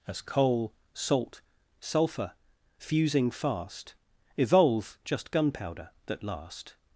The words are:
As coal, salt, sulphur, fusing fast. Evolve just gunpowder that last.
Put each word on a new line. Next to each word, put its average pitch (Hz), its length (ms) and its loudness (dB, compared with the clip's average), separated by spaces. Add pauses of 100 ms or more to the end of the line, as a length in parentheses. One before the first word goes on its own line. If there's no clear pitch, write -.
As - 140 -8
coal, 123 520 2 (220)
salt, - 460 -2 (380)
sulphur, - 520 -2 (480)
fusing 147 500 2
fast. - 640 -6 (440)
Evolve 127 680 4
just - 260 -6
gunpowder 110 580 -2 (160)
that - 180 -6
last. 87 520 -10 (200)